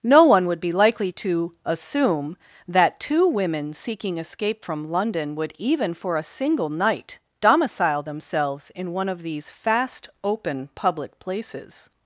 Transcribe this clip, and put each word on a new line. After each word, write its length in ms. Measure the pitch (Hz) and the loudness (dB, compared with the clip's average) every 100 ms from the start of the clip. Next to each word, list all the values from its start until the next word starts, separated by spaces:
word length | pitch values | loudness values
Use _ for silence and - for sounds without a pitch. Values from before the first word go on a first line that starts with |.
No 200 | 233 285 | 8 8
one 240 | 330 196 180 | 10 6 4
would 120 | 170 | -2
be 120 | 175 | -2
likely 400 | 175 214 226 190 | 4 4 4 -6
to 400 | - 196 170 170 _ | -4 -2 0 -2 _
assume 720 | - 160 - 285 262 156 143 175 _ _ - | -6 -6 -4 0 2 2 -4 -10 _ _ -2
that 320 | 180 170 - | 2 2 0
two 280 | - 311 370 | -4 2 2
women 460 | 226 185 156 147 | 2 -2 -2 -6
seeking 440 | 151 - 220 202 165 | -8 -8 -6 -6 -6
escape 480 | 160 - 208 220 | -8 -6 -6 -4
from 240 | - 151 151 | -8 -8 -4
London 460 | 170 226 170 147 | -2 -2 -4 -6
would 180 | 147 156 - | -6 -8 -6
even 340 | 220 302 202 | -2 -2 -2
for 240 | 170 190 160 | -4 -4 -4
a 60 | |
single 460 | 160 - 277 311 156 | -4 -6 -2 0 -2
night 500 | 156 208 143 - - _ _ | 0 -2 -2 -10 -18 _ _
domicile 640 | 214 311 302 - 170 147 | 4 4 0 0 0 0
themselves 720 | 151 147 - 160 143 139 - | -6 -10 -6 -2 -2 -4 -12
in 200 | - 180 | -10 -6
one 160 | 180 190 | -4 -4
of 120 | 175 | -6
these 300 | 165 151 - | -8 -8 -12
fast 580 | - - 226 254 - - _ | -6 -2 -2 -4 -10 -20 _
open 460 | 202 220 170 135 139 | -6 -4 -4 -6 -8
public 460 | - 185 160 139 _ | -2 -2 -2 -10 _
places. 720 | - 190 226 - - - - _ | -8 -8 -8 -14 -16 -20 -20 _